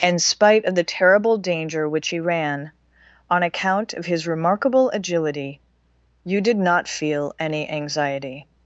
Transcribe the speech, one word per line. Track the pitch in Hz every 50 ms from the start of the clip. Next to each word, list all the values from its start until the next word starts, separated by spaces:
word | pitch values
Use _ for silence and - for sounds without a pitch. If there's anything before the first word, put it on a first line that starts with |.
In | - 180 175
spite | 170 - - - - 208 208 214 220 214
of | - 185
the | 180 170
terrible | - - - 190 180 190 208 208 226 226
danger | 208 185 185 175 160 160 156 160 160 156
which | 151 151 156 -
he | - 175 170
ran, | 165 175 170 165 156 147 143 143 147 156 _ _ _ _ _ _ _ - _ _ _ _
on | 175 180 175
account | 175 - - - 190 190 202 226 -
of | - - 170
his | 175 175 165 156
remarkable | 170 165 160 160 175 196 208 - 269 240 262 262 247
agility, | - 208 180 - 175 170 160 151 143 151 139 139 143 _ _ _ _ _ _ _ _ _ _ _ _ _
you | _ 175 190 202
did | 196 226 240 202
not | 185 180 175 175 -
feel | - - - 156 151 151 147 147 - - -
any | 160 156 156 151 151 -
anxiety. | 156 151 147 147 143 156 147 143 139 139 139 135 127 143 147 _ _ _ _